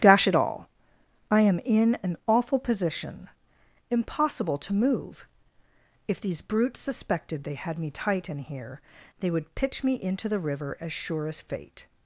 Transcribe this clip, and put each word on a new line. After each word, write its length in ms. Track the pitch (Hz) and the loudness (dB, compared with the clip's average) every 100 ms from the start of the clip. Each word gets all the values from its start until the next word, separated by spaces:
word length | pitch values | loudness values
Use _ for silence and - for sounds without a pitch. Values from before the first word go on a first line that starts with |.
"Dash 260 | 202 190 - | 10 8 6
it 80 | |
all! 320 | 170 113 52 - _ _ _ _ _ _ | 2 0 -4 -14 _ _ _ _ _ _
I 120 | 214 | 4
am 180 | 208 175 | 6 4
in 340 | - 214 226 240 | 2 2 4 2
an 160 | 180 - - | -2 -2 2
awful 300 | 226 240 262 | 2 2 -2
position! 720 | 262 208 170 - 135 - - _ _ _ _ _ _ | 0 0 0 -2 -8 -12 -16 _ _ _ _ _ _
Impossible 680 | 233 226 - 302 - 175 143 | -2 -2 0 0 0 -2 -2
to 160 | - | 0
move! 540 | 202 254 214 - - - _ _ _ _ _ _ _ - | 2 2 0 -4 -16 -20 _ _ _ _ _ _ _ -6
If 120 | 190 | -4
these 220 | 202 165 | -2 -4
brutes 380 | - 214 247 - | -2 0 0 -2
suspected 640 | - - - 170 - 151 | -6 -6 -2 -2 -2 -8
they 120 | 147 | -6
had 220 | 139 175 160 | -8 -6 -6
me 140 | 156 | -6
tight 360 | - - 190 - | -4 -2 -2 -4
in 120 | 143 | -10
here 420 | 135 135 120 127 _ - - _ | -8 -10 -10 -14 _ -20 -20 _
they 100 | 185 | -2
would 240 | 165 156 | -2 -4
pitch 300 | - 269 - | -2 -2 0
me 180 | 262 262 | -2 0
into 260 | 185 190 220 | -2 -4 -2
the 120 | 202 | -2
river 360 | 156 143 143 - | -2 -4 -6 -8
as 100 | 165 | -8
sure 360 | - - 160 156 | -6 -4 -4 -4
as 120 | 156 | -6
Fate! 460 | - 110 73 - - _ | -8 -10 -10 -16 -18 _